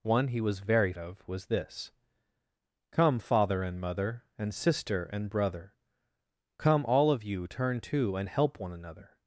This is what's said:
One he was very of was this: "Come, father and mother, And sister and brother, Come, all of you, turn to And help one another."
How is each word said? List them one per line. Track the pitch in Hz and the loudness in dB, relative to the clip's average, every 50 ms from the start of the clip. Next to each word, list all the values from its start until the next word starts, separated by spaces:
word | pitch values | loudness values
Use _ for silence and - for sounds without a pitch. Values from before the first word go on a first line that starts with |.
| _ | _
One | 110 113 120 143 135 | 2 2 2 2 0
he | 120 117 | -2 0
was | 110 107 101 92 | 0 0 -2 -2
very | 98 101 113 113 107 92 87 | 0 2 2 4 4 2 0
of | 87 85 85 92 _ _ | -6 -10 -10 -12 _ _
was | - 92 92 - | -8 -8 -8 -2
this: | _ 113 98 - - - - - - _ _ _ _ _ _ _ _ _ _ _ _ _ _ _ _ _ _ _ _ | _ -2 -2 -2 -6 -12 -14 -14 -16 _ _ _ _ _ _ _ _ _ _ _ _ _ _ _ _ _ _ _ _
"Come, | - - 170 160 131 117 | 2 4 4 4 4 2
father | - - 127 110 104 95 98 95 | 0 2 4 4 4 4 2 0
and | 95 92 90 90 | 0 -2 -4 -4
mother, | 90 87 90 98 98 107 120 120 _ _ _ | -4 -4 -2 -2 -2 -2 -4 -8 _ _ _
And | - 107 104 101 | -6 -6 -6 -6
sister | - - 170 151 - - - 104 90 85 | 0 0 0 0 0 -2 -4 -4 -4 -4
and | - 101 104 104 101 | -4 -6 -6 -6 -2
brother, | - 104 101 98 - - - - _ _ _ _ _ _ _ _ _ _ _ _ _ _ _ _ _ | 0 0 0 0 -2 -6 -14 -16 _ _ _ _ _ _ _ _ _ _ _ _ _ _ _ _ _
Come, | - - 156 156 147 143 | 0 2 4 4 4 2
all | 110 123 135 147 151 | 2 4 4 4 4
of | 147 117 104 | 2 0 -2
you, | 104 101 92 87 | -4 -4 -4 -4
turn | 85 - - 127 127 123 120 | -6 -4 -4 -2 -2 -2 -4
to | - - - 147 127 101 95 | -4 -4 -2 0 0 0 0
And | 95 98 | -2 -4
help | 95 - - 147 143 - - | -2 0 0 0 0 0 -6
one | 98 87 87 | -10 -10 -10
another." | 85 85 82 80 - - _ _ _ _ | -10 -12 -14 -14 -16 -18 _ _ _ _